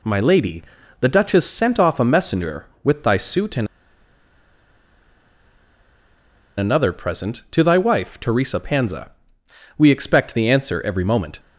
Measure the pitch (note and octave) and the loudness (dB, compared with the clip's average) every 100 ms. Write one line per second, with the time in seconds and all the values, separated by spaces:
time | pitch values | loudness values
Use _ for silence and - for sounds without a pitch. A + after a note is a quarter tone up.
0 | A2 G2+ A#2+ F#3 G2+ E2 - - - _ | -2 0 2 2 0 -10 -18 -20 -20 _
1 | C3 G3 G3+ F#3 - - A#3 A#3 E3+ - | 0 2 2 2 2 -2 -2 2 0 2
2 | A#2+ D#3+ - F#2 E2+ D2 - _ C3+ D3 | 0 2 0 -4 -4 -8 -16 _ -2 0
3 | A2+ G2 - F#3 G#3+ - G#2+ _ _ _ | 0 0 0 -2 -4 -6 -6 _ _ _
4 | _ _ _ _ _ _ _ _ _ _ | _ _ _ _ _ _ _ _ _ _
5 | _ _ _ _ _ _ _ _ _ _ | _ _ _ _ _ _ _ _ _ _
6 | _ _ _ _ _ - G2+ D3 B2 - | _ _ _ _ _ -4 0 0 0 -2
7 | - E2+ G2 A#2+ _ - D#3+ F3+ A3 F3+ | -8 -6 -8 -10 _ 0 2 2 2 -2
8 | F#2 - - A#2 C3 F#2 - C#3+ A2+ D2+ | -4 -8 -2 -2 -2 -4 -2 -2 -2 -6
9 | - _ _ _ _ - - - D3+ C3+ | -14 _ _ _ _ -20 -20 4 4 4
10 | - D3+ - A#2+ A2+ C3+ - F2 - F#2 | 2 0 2 -2 2 2 0 -4 -4 -2
11 | F2+ A#2 D#2+ - _ | 0 0 -2 -12 _